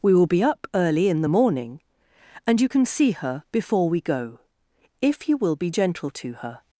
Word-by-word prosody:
We 200 -2 +5
will 180 -1 +6
be 175 +3 +2
up 300 +2 0
early 175 0 +2
in 160 -4 0
the 155 - 0
morning, 150 - +1 0.7
and 230 +1 +3
you 260 - +3
can 265 0 +2
see 275 0 +2
her 130 -2 -7
before 210 -6 0
we 170 0 -1
go; 120 -5 -5 0.6
if 285 +4 0
you 300 -1 +2
will 185 - 0
be 175 +4 -4
gentle 175 -5 -2
to 125 -3 -10
her." 120 -1 -13
175 Hz, 205 wpm, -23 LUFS, 150-230 Hz, 0.7 s, will